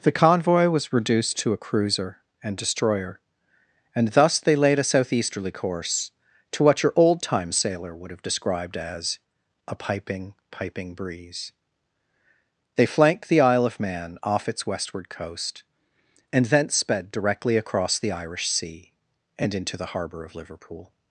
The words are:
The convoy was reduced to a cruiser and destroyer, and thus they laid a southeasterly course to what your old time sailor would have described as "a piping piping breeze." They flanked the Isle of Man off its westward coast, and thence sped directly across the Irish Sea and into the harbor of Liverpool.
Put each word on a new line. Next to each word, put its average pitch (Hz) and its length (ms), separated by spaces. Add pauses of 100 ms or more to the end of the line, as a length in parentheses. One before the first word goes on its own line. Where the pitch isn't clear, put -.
The 156 100
convoy 175 560
was 160 240
reduced 113 480
to 113 140
a 98 40
cruiser 101 600 (240)
and 104 160
destroyer, 101 640 (760)
and 117 140
thus 147 320
they 156 160
laid 143 240
a 143 40
southeasterly 117 680
course - 580 (440)
to - 100
what 147 180
your 156 140
old 170 260
time 90 300
sailor 90 440
would 90 140
have 90 140
described 90 540
as 85 420 (480)
"a - 80
piping 98 580 (160)
piping 90 460
breeze." 87 560 (1300)
They 123 120
flanked 156 400
the 160 120
Isle 123 260
of 110 120
Man 87 440
off 104 260
its - 160
westward 95 420
coast, - 540 (720)
and 127 120
thence 143 300
sped 98 360
directly 104 440
across 101 440
the 107 120
Irish 85 380
Sea 85 440 (440)
and 101 160
into 92 240
the 90 160
harbor 85 320
of 80 80
Liverpool. 82 600 (180)